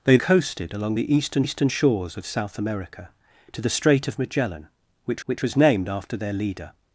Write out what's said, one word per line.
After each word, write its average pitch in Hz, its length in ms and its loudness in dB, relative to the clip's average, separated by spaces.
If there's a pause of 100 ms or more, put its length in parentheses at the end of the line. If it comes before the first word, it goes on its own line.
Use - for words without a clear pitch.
They 131 140 8
coasted 127 580 2
along 107 220 -4
the 120 220 2
eastern 143 280 0
eastern 135 280 0
shores 101 500 0
of - 80 -12
South 107 320 -6
America 101 500 -6 (440)
to 113 100 -8
the 123 60 0
Strait 139 380 2
of 135 120 -6
Magellan, 107 500 -4 (360)
which 123 200 -4
which 123 180 -4
was 123 160 0
named 113 320 4
after 98 260 -8
their 104 180 -6
leader. 98 380 -6 (220)